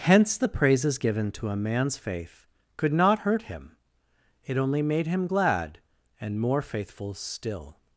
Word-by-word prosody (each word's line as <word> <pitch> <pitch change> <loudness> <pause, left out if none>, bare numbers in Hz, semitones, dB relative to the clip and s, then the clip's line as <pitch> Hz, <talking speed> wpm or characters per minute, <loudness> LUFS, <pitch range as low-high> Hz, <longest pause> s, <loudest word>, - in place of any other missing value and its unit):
Hence 210 +4 +7
the 255 +3 0
praises 135 0 +3
given 110 -5 -1
to 110 0 -6
a 100 - -3
man's 125 +6 -1
faith 85 -8 -9 0.3
could 155 -1 +1
not 190 +6 +6
hurt 210 +2 0
him; 75 - -14 0.7
it 130 - -4
only 135 +2 +1
made 155 +2 0
him 180 +2 -1
glad 95 - 0 0.4
and 105 0 -5
more 130 +5 +1
faithful 100 -5 -8
still. 95 -7 -8
135 Hz, 160 wpm, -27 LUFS, 105-165 Hz, 0.7 s, Hence